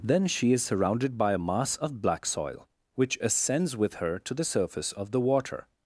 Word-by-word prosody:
Then 185 Hz, +2 st, +3 dB
she 145 Hz, -9 st, +2 dB
is 125 Hz, -1 st, +4 dB
surrounded 115 Hz, +4 st, 0 dB
by 105 Hz, -3 st, +2 dB
a -, -, +2 dB
mass 90 Hz, +10 st, 0 dB
of 140 Hz, -8 st, -6 dB
black -, -, 0 dB
soil, -, -, -3 dB, 0.3 s
which 130 Hz, 0 st, +1 dB
ascends 130 Hz, +6 st, +2 dB
with 105 Hz, -1 st, 0 dB
her 85 Hz, 0 st, -3 dB
to -, -, -7 dB
the 165 Hz, -, -2 dB
surface -, -, -1 dB
of 100 Hz, 0 st, -9 dB
the 130 Hz, -, +2 dB
water. 130 Hz, +1 st, 0 dB
120 Hz, 205 wpm, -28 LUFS, 105-135 Hz, 0.3 s, is